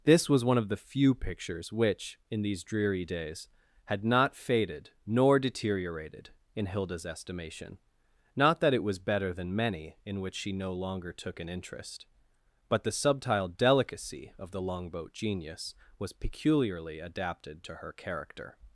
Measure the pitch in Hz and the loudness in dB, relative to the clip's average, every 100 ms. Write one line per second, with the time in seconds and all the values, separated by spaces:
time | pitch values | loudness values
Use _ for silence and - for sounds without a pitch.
0 | - 170 - 139 120 123 104 104 - 135 | 8 6 6 4 6 4 2 -4 -4 4
1 | 135 127 - 87 - 82 82 107 113 - | 4 4 -4 -6 -8 -8 -6 2 2 2
2 | - - _ 110 104 92 - 107 104 92 | -8 -14 _ -2 -2 -2 -4 0 0 0
3 | 85 87 78 80 - _ _ _ - 104 | -2 -4 -6 -10 -16 _ _ _ -4 -2
4 | 110 123 135 - - 120 95 76 - _ | 4 4 4 0 0 2 2 -4 -12 _
5 | - 117 135 139 131 - 110 98 87 80 | 0 6 6 6 4 -2 -2 0 -2 -6
6 | 78 - - - _ - 95 101 92 87 | -10 -14 -18 -20 _ -6 -4 -2 -4 -4
7 | 87 80 - 90 80 - - - _ _ | -8 -10 -10 -8 -8 -12 -14 -16 _ _
8 | _ _ _ - 147 170 156 127 101 95 | _ _ _ 2 4 6 4 4 2 -2
9 | - 101 95 90 90 101 117 90 78 - | 0 0 0 -2 -2 0 0 -2 -8 -14
10 | - 98 95 - 104 95 95 90 92 95 | -8 -6 -6 -6 -6 -4 -4 -4 -4 -6
11 | 87 - 92 - 85 90 - - - - | -8 -10 -10 -8 -8 -8 -8 -14 -14 -16
12 | - _ _ _ _ _ _ 113 - - | -20 _ _ _ _ _ _ 0 0 0
13 | 143 143 131 104 92 87 123 139 120 - | 2 0 2 0 0 2 6 6 4 -6
14 | - - - - 92 95 92 90 90 82 | -12 -12 -14 -14 -10 -4 -4 -4 -6 -8
15 | 80 - 110 98 78 80 - - - - | -10 -4 -2 -2 -4 -10 -12 -12 -20 -8
16 | 98 - - - 151 156 117 87 80 78 | -8 -4 -6 0 2 4 2 -2 -8 -10
17 | 85 92 90 82 - 80 - 85 80 - | -8 -4 -4 -4 -12 -14 -14 -12 -12 -10
18 | - 82 - - - - - | -6 -6 -8 -14 -16 -16 -20